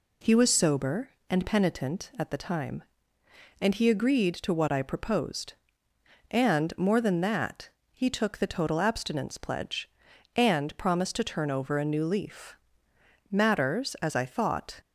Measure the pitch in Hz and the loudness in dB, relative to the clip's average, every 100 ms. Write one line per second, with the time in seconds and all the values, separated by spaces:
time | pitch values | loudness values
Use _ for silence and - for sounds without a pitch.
0 | _ _ - 226 240 - 165 139 131 180 | _ _ 4 6 6 4 4 2 0 -4
1 | 262 _ _ 185 180 214 180 - 131 175 | -6 _ _ -2 2 2 2 0 -6 -6
2 | - - 156 143 - 170 127 - - _ | -8 -8 -6 -6 -4 -6 -4 -8 -12 _
3 | _ _ _ - - _ 196 196 233 208 | _ _ _ -20 -20 _ -2 2 2 4
4 | 240 277 185 170 - 165 151 139 131 - | 2 2 2 -2 -2 0 2 0 -2 -6
5 | - 196 - - - _ _ _ _ _ | -2 -2 -2 -8 -12 _ _ _ _ _
6 | _ - _ 226 254 156 160 - 185 226 | _ -20 _ 2 4 4 0 0 2 2
7 | 226 175 190 202 117 - - _ _ _ | 2 0 0 -2 -4 -8 -20 _ _ _
8 | 254 - 208 - 196 - 156 156 208 226 | -4 0 -4 -2 -4 0 0 2 0 -2
9 | - 143 127 - - 123 - - - _ | -6 -6 -6 -10 -8 -6 -6 -8 -10 _
10 | _ - _ - 240 156 143 - 190 175 | _ -20 _ 2 2 2 -2 -2 0 0
11 | 185 - 226 - 151 135 135 147 147 151 | 0 -2 -4 -2 -2 -2 -2 -2 0 0
12 | 160 202 - - - - _ _ _ _ | 0 -2 -4 -12 -20 -20 _ _ _ _
13 | _ _ _ 196 220 190 135 190 269 - | _ _ _ 0 2 2 2 0 -4 -4
14 | 160 127 127 - 202 87 - - _ | -2 -2 -2 -2 -2 -2 -6 -20 _